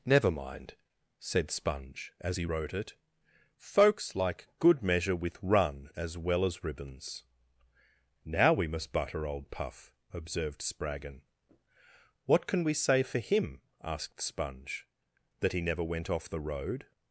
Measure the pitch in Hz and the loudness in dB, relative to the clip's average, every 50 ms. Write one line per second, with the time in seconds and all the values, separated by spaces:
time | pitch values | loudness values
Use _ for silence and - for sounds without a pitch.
0 | _ 127 135 143 - 95 82 71 67 67 67 69 65 - - _ _ _ _ _ | _ 4 4 6 6 4 0 0 -6 -8 -10 -12 -12 -16 -18 _ _ _ _ _
1 | _ _ _ _ - - - 92 80 - - - _ 82 73 69 67 67 69 - | _ _ _ _ -12 0 0 0 0 0 -6 -4 _ -4 -4 -4 -10 -12 -14 -16
2 | - - _ _ - 90 90 87 85 82 82 80 80 78 - 95 110 - - _ | -16 -16 _ _ -6 -4 -4 -2 -2 -2 -2 -4 -4 -4 -4 -6 -6 -6 -12 _
3 | _ _ _ _ _ _ _ _ _ _ _ _ - - - - 202 214 208 - | _ _ _ _ _ _ _ _ _ _ _ _ -20 0 6 8 8 8 6 2
4 | - - - 95 92 90 87 - - _ _ _ - 170 170 131 101 92 87 87 | -10 -6 -2 0 0 0 0 -4 -12 _ _ _ 6 6 6 6 4 4 4 4
5 | 87 98 92 85 87 85 - - - 92 104 101 90 76 69 69 71 76 - 80 | 4 2 -2 0 -2 -4 -6 -4 0 4 6 6 6 4 0 -8 -14 -12 -8 -6
6 | 85 82 82 87 82 87 87 87 92 92 85 - - 80 69 - 71 67 67 65 | -6 -6 -6 -4 0 0 2 2 2 0 0 -2 -6 -6 -6 -6 -10 -12 -12 -14
7 | - - - - _ _ _ _ _ _ _ _ _ _ _ _ _ _ _ _ | -14 -14 -14 -14 _ _ _ _ _ _ _ _ _ _ _ _ _ _ _ _
8 | _ _ _ _ _ 78 80 90 113 151 170 110 87 78 80 78 - - - 80 | _ _ _ _ _ -4 2 4 6 6 6 4 2 0 -2 -4 -6 -2 -2 -2
9 | 73 67 - 80 76 73 71 71 69 _ - - 73 64 - - - - _ _ | -2 -2 -4 -4 -4 -4 -4 -6 -8 _ -8 -8 -8 -8 -8 -14 -20 -20 _ _
10 | _ _ - 85 80 - - 87 80 76 71 - - - - _ 78 76 71 73 | _ _ -10 -10 -10 -6 -4 -4 -4 -4 -6 -8 -10 -10 -8 _ -6 -6 -6 -6
11 | 71 71 69 65 _ _ _ _ _ _ - _ _ _ _ _ - - - - | -8 -10 -12 -14 _ _ _ _ _ _ -20 _ _ _ _ _ -20 -20 -20 -20
12 | _ _ _ _ _ - 147 170 - - - 180 170 156 151 - - - 131 131 | _ _ _ _ _ 4 4 4 4 0 0 2 2 2 0 2 2 4 4 4
13 | 131 - - 123 107 - 190 220 151 78 67 65 _ _ _ _ - - 78 76 | 4 2 -2 -4 0 2 2 2 2 0 -6 -12 _ _ _ _ -6 -6 -4 -6
14 | - - _ - - - - - 78 69 65 65 67 - - - - _ _ _ | -6 -12 _ -8 -8 -8 -4 -4 -4 -4 -6 -10 -12 -12 -12 -12 -12 _ _ _
15 | _ _ _ _ _ _ _ _ - 92 - 90 85 85 80 82 85 82 82 82 | _ _ _ _ _ _ _ _ -2 0 0 0 0 0 0 0 -2 -2 -2 -4
16 | 80 - 87 80 - - 90 82 73 76 73 69 69 85 117 139 - _ _ _ | -2 -2 -2 -2 -2 -6 -6 -4 -4 -4 -4 -4 -4 -4 -6 -6 -10 _ _ _
17 | _ _ | _ _